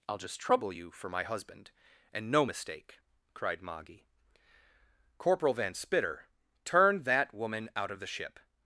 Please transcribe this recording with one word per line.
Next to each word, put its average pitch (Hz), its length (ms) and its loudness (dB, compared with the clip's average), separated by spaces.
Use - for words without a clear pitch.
"I'll 104 100 -4
just 92 220 -10
trouble 107 340 2
you 85 200 -10
for - 180 -10
my 90 140 -2
husband, 104 480 -8
and 110 180 -6
no 143 160 6
mistake," - 560 -8
cried 90 280 -4
Moggy. 82 440 -12
"Corporal 175 360 4
Van 101 200 0
Spitter, 101 520 0
turn 190 380 4
that 127 320 2
woman 110 400 -4
out 101 160 -2
of 98 100 -8
the 98 60 -8
ship." - 340 -8